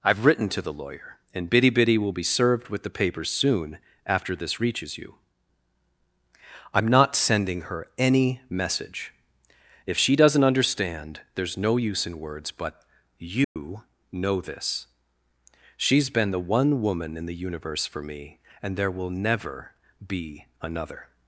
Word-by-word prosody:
I've 105 +5 +3
written 130 -9 +5
to - - -3
the - - -6
lawyer, 70 - -13
and 85 -2 -7
Biddy 125 +2 +7
Biddy 115 -2 +4
will 100 -2 -2
be 90 - -6
served 120 +5 +2
with 100 -1 -5
the - - -7
papers 80 -3 -2
soon 95 - 0 0.3
after - - -1
this - - -4
reaches 115 -11 -3
you. - - -15 1.6
I'm 110 +1 +3
not 130 +4 +6
sending 95 -5 +2
her 85 0 -9
any 130 0 +3
message. 90 -2 -4 0.7
If - - -4
she 135 - +5
doesn't 150 -2 +7
understand, 95 - 0
there's 90 -1 -4
no 110 +5 +1
use 105 -8 -1
in 85 -2 -10
words 75 -1 -8
but - - -9 0.4
YOU 90 - -4 0.3
know 95 +1 -1
this. 70 -5 -5 0.9
She's 140 0 +3
been 115 -6 +1
the 90 - -2
one 120 +9 +2
woman 85 -6 -3
in 80 - -8
the 85 0 -7
universe 85 -2 -5
for 75 - -8
me 75 0 -13 0.2
and 95 -2 -6
there 100 -1 0
will 90 0 -6
never 105 +4 -3 0.3
be 85 -6 -8 0.2
another. 80 -1 -8
95 Hz, 150 wpm, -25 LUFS, 85-120 Hz, 1.6 s, Biddy